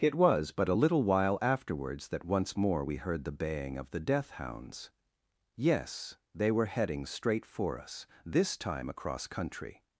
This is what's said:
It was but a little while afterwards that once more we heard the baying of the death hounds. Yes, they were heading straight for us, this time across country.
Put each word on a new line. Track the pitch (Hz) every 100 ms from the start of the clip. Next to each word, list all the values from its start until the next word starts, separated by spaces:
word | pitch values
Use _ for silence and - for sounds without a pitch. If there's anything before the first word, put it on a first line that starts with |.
It | 147
was | 147 180 87 78
but | - 92
a |
little | 95 156 165
while | 104 95 95 98
afterwards | 123 131 - 76 67 71 -
that | -
once | 85 95 90 -
more | 101 82
we | 69 71
heard | 90 82
the | 69
baying | 73 78 78 67 65
of | 67
the | 85
death | 80 143 139
hounds. | - 65 57 62 - - _ _ _ _ _ _ -
Yes, | 143 131 64 - - - _
they | 85 107
were | 110 107
heading | 117 104 71
straight | 69 - 120 113
for | - - 90 62
us, | - - - -
this | 85 143 196 -
time | 101 71 65
across | - - 65 -
country. | - 85 - 53 - _